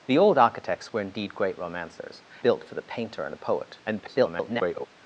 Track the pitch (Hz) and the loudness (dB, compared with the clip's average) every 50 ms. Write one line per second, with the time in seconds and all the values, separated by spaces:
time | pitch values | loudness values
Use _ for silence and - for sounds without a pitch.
0 | _ - 131 160 196 214 175 139 120 110 - 98 - - 87 - - - - 107 | _ 2 4 6 6 6 8 8 6 6 4 -2 -4 -4 -4 -4 -6 -6 -4 -4
1 | 101 98 98 107 101 95 - - 104 95 90 - 90 85 85 87 85 80 - - | -4 -4 -6 -6 -8 -8 -4 -2 -2 -2 -2 -4 -8 -8 -8 -8 -10 -10 -12 -16
2 | - - - - - - - - - 123 87 - - - - - - - - 123 | -16 -16 -16 -18 -20 -20 -18 0 2 2 2 2 -2 -10 -10 -12 -10 -8 -8 -8
3 | 113 107 - - 76 71 78 - - - 104 73 - - - - - 107 110 101 | -8 -8 -8 -8 -8 -8 -8 -8 -4 -2 -2 -2 -4 -10 -16 -12 -8 -6 -6 -6
4 | - - - - - 82 85 85 80 87 113 117 95 87 85 - - - _ - | -8 -4 2 2 2 2 0 -6 -6 -4 -2 -2 -2 -2 -2 -6 -10 -12 _ -20
5 | - | -20